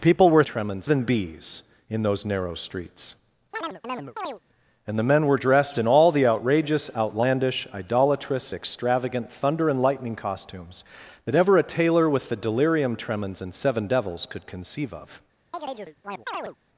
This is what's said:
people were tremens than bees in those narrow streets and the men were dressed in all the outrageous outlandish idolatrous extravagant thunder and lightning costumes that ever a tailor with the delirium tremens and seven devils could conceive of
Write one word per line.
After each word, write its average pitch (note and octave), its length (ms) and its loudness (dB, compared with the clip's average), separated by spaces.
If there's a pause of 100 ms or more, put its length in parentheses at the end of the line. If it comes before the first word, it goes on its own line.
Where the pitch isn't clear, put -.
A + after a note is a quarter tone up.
people E3+ 300 8
were D#3 120 8
tremens G#2 440 -4
than C#3 180 2
bees G2 600 -4 (260)
in A2 140 -2
those G2+ 220 0
narrow F#2+ 280 -2
streets - 600 -10 (1700)
and G#2+ 120 -4
the A2 60 0
men D3 220 4
were C#3 120 4
dressed C3+ 400 2
in A2+ 100 2
all D#3 240 6
the C#3+ 140 4
outrageous C#3+ 680 0
outlandish B2 800 0
idolatrous B2+ 800 0
extravagant B2 760 -4
thunder D#3 380 0
and C3+ 120 0
lightning B2 360 0
costumes F2+ 640 -10 (420)
that A2+ 100 -2
ever F3+ 220 6
a D#3 60 6
tailor E3 460 2
with C#3 200 0
the A#2+ 60 -2
delirium B2 600 0
tremens G#2 440 -6
and F#2 140 -10
seven A2+ 320 -2
devils G2+ 420 -2
could - 180 -14
conceive G2+ 460 -8
of D2+ 300 -18 (1500)